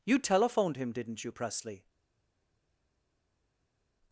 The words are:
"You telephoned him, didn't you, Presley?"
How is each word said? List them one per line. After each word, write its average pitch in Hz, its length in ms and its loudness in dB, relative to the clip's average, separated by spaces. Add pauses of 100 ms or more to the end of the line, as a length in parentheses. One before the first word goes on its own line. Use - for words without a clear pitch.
"You 254 140 4
telephoned 196 580 2
him, 127 140 -4
didn't 117 320 -6
you, 117 80 -8
Presley?" 110 540 -8 (2250)